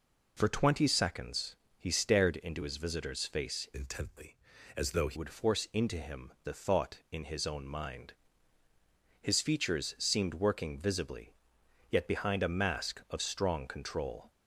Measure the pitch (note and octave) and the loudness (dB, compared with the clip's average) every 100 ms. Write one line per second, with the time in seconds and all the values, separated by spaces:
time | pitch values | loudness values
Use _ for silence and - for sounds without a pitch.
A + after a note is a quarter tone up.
0 | _ _ _ - G#2+ - C#3+ D3 D3 - | _ _ _ 2 2 6 4 6 4 4
1 | E2+ - A#1+ - - - _ _ F#2 - | 2 0 -8 -6 -8 -12 _ _ -2 0
2 | - G#2 F#2 D2 E2+ D#2+ D2 C#2 E2 E2 | 6 6 6 2 -6 -6 -6 -4 -4 -4
3 | C#2+ C2 - D#2 C2 - - C2+ C2+ - | -4 -4 -4 -4 -4 -6 -8 -8 -8 -6
4 | D2+ - - _ _ - - - D2+ E2+ | -8 -10 -20 _ _ -20 -10 -4 0 2
5 | D2 D#2 D2+ - A2 G2+ - G#2+ A#2 F2 | 0 -2 -8 0 2 2 0 0 0 -2
6 | D2+ C#2 C2 - - C#2+ - F#2 C2+ - | -6 -10 -12 -10 -10 -6 2 4 2 -10
7 | _ E2 D2+ D2+ D#2+ D2 C2+ D2+ C#2+ B1+ | _ -10 -6 -4 -4 -4 -6 -6 -6 -8
8 | B1 - _ _ _ _ _ _ _ _ | -16 -20 _ _ _ _ _ _ _ _
9 | _ _ - G2 - D#3 - D#2+ - - | _ _ 0 0 2 0 2 0 -2 -4
10 | - A2 F#2+ E2 G#2 - D#2+ C#2+ G2 F2 | 0 2 0 2 2 2 -4 -2 0 0
11 | C#2+ A#1+ A1+ _ _ _ _ _ _ F#2 | -4 -8 -12 _ _ _ _ _ _ 0
12 | - F#2+ G#2 G2 F#2 F2 G2 D2+ - - | 2 -2 0 2 2 2 0 0 -6 -8
13 | - - - - F#2+ D#2+ C2+ - - E2 | -8 -4 -4 0 0 0 -4 -8 -4 -4
14 | C#2 A1 - _ | -4 -6 -14 _